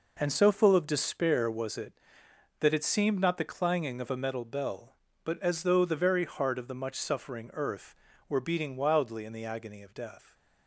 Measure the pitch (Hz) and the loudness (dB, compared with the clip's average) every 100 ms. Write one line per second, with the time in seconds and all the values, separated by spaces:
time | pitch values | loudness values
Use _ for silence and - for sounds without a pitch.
0 | _ - 147 - 208 202 208 185 147 147 | _ -6 -4 4 4 8 6 6 2 -4
1 | - - 165 139 117 110 110 - 110 _ | -4 -2 2 2 2 -2 -4 -6 -10 _
2 | _ - - _ _ _ 151 151 - - | _ -20 -20 _ _ _ 2 2 0 2
3 | 208 202 185 180 156 - 175 180 151 123 | 2 2 0 0 -6 -2 0 0 -2 -6
4 | 123 127 135 131 117 139 131 95 120 _ | -4 -4 -2 -4 -6 -4 -4 -6 -14 _
5 | _ _ - 165 175 165 180 180 175 151 | _ _ -6 -2 -2 0 2 4 4 2
6 | 180 180 170 - 135 123 123 127 131 - | 2 2 -2 -2 0 0 -6 -6 -6 -6
7 | - 135 - 117 117 156 139 101 - _ | -4 -4 -4 -10 -8 -4 -4 -4 -10 _
8 | _ _ _ 139 127 170 147 131 143 156 | _ _ _ -2 0 -2 -4 -2 2 2
9 | 120 113 107 113 110 113 110 104 101 - | 2 -6 -8 -8 -6 -6 -8 -14 -14 -10
10 | 113 - - _ _ _ | -10 -12 -20 _ _ _